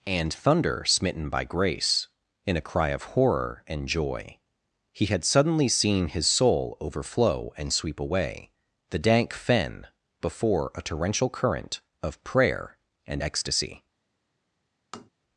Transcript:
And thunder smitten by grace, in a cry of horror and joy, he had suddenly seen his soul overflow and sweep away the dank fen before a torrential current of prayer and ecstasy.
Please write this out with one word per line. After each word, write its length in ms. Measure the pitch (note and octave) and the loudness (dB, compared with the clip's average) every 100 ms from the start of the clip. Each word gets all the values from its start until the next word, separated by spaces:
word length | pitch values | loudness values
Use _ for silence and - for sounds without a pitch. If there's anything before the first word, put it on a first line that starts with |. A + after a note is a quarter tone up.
| - | -2
And 260 | F#2 D#2+ | -2 -2
thunder 500 | - C3+ E3+ G2+ B1 | 0 2 2 2 -2
smitten 440 | - - F#2 - D2 | 0 2 0 -2 -4
by 140 | C2+ | -4
grace, 640 | C2 E2+ F#2+ C#2+ - - - _ _ _ | -2 0 0 0 0 -2 -4 _ _ _
in 120 | - E2 | -2 -2
a 100 | - | 0
cry 220 | F2+ D#2 | 0 0
of 140 | C#2 | -2
horror 600 | - - C3 D2+ A#1+ A#1 - | -2 2 2 2 -2 -8 -8
and 200 | D#2 C#2 | -6 -2
joy, 500 | E2 C#2+ A#1+ G1+ - _ _ _ _ _ | -2 -2 -4 -10 -20 _ _ _ _ _
he 140 | - | -2
had 180 | G2+ G2 | 0 0
suddenly 440 | - C#3 D3+ D#3+ B2+ | 4 4 4 4 2
seen 400 | - G#2 G2 E2+ | 2 2 2 0
his 180 | F2+ | 0
soul 500 | D#2 - B2+ D#2 B1 A1 | 0 4 4 4 -2 -6
overflow 720 | D#2 D2 C#2 - A2+ C2 A#1 | -6 -6 -6 0 2 2 -6
and 160 | - D2 | -8 -2
sweep 280 | - E2 D2 | -2 -2 -6
away 500 | C#2+ F#2 D2 - - _ _ _ _ | -2 -2 -2 -6 -16 _ _ _ _
the 100 | E2+ | 0
dank 320 | G#2+ A2+ A2 | 4 4 2
fen 560 | - - A#2+ C2+ G1+ - _ _ _ | -4 0 2 0 -8 -18 _ _ _
before 520 | E2+ - A2+ F2+ C2+ | -6 0 2 2 0
a 60 | - | -6
torrential 480 | - D#2 F2+ G#2 B2+ | -6 -2 0 0 -2
current 520 | - B2+ C#2+ - - _ _ | 0 0 0 -4 -12 _ _
of 180 | E2 - | -8 -8
prayer 540 | - C3 A#2 G1+ G1+ _ _ _ - | -2 2 2 2 -8 _ _ _ -8
and 160 | C#2+ | -4
ecstasy. 600 | D2+ - - - - - _ _ _ _ _ _ _ _ _ _ _ - - _ _ | -2 -4 -2 -4 -4 -10 _ _ _ _ _ _ _ _ _ _ _ -20 -20 _ _